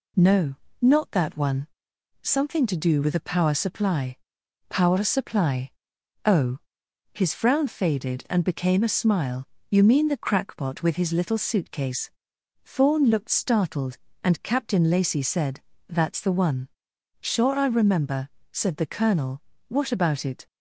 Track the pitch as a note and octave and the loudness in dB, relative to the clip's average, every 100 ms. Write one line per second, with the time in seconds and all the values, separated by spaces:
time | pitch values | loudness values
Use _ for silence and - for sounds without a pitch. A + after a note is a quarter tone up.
0 | _ - F3+ G3 D3 C3+ - - B3 C#4+ | _ 2 4 4 0 -6 -18 0 2 2
1 | - G3 D#3+ - C#3+ C3+ C#3+ _ _ _ | 2 -2 -2 -2 -2 -2 -6 _ _ _
2 | _ _ - C4+ C#4+ E4 B3 E3 E3+ D3 | _ _ -4 -2 -2 0 0 0 2 2
3 | D3 D#3+ - F3 D#3 D3 - - G#3 D#3+ | 0 -2 -2 0 0 0 -4 -2 -2 -2
4 | C3 - _ _ _ _ _ - F3 F#3 | -4 -10 _ _ _ _ _ 0 2 2
5 | G3+ - - A3 D#3+ B2+ C3 _ _ _ | 0 -4 -2 0 0 -2 -6 _ _ _
6 | _ _ G#3+ F3 B2 B2+ _ _ _ _ | _ _ 2 2 2 -4 _ _ _ _
7 | _ - F#3 - A3+ D4 C#4+ - F3 C#3+ | _ -4 -4 0 0 2 -2 -2 -2 -2
8 | C3 B2+ - F3+ E3+ - F3+ F#3 A3 - | -4 -6 -2 -2 0 -2 0 0 0 0
9 | A3+ G3 C3+ C3 C#3 - _ G3 G3+ C4+ | 0 0 -2 -4 -8 -20 _ 4 6 4
10 | D4+ C#4+ - G3 F#3 - C3+ - E3+ D#3+ | 2 -2 0 -2 -2 -6 -6 -2 -2 0
11 | E3+ E3 F3 A3 - G#3 - - C3 B2+ | -2 -2 0 -2 0 -2 -2 -6 -4 -6
12 | - _ _ _ _ _ _ - C#4 D#4 | -10 _ _ _ _ _ _ 2 2 4
13 | C4 G#3+ - - - A3 F#3 C#3+ C3 - | 2 2 -2 -6 0 0 0 -2 -6 -8
14 | - - F#3 E3+ - B3 - F#3 E3 F3+ | -20 -4 -2 -2 0 -4 0 0 2 2
15 | F3+ D3 C3+ F3+ C#3+ C3+ _ - _ E3+ | 0 -2 -2 -2 -4 -6 _ -20 _ -2
16 | D#3+ - G3 F3+ F3 C3 C3 _ _ _ | -2 -2 -2 0 0 -2 -6 _ _ _
17 | _ _ - - B3 C#4 C#4 A#3 G#3 F3+ | _ _ -6 0 0 0 0 2 4 2
18 | C#3+ C3+ C3+ - - - G3 D3+ D#3+ - | 0 -4 -6 -16 -14 -4 -4 -2 -6 0
19 | A3 F3+ C3 C3+ - - _ C4 C#4 F#3+ | 0 0 -2 -6 -14 -20 _ -4 -2 -2
20 | E3+ C#3+ C3+ B2+ - _ | 0 -2 -6 -8 -16 _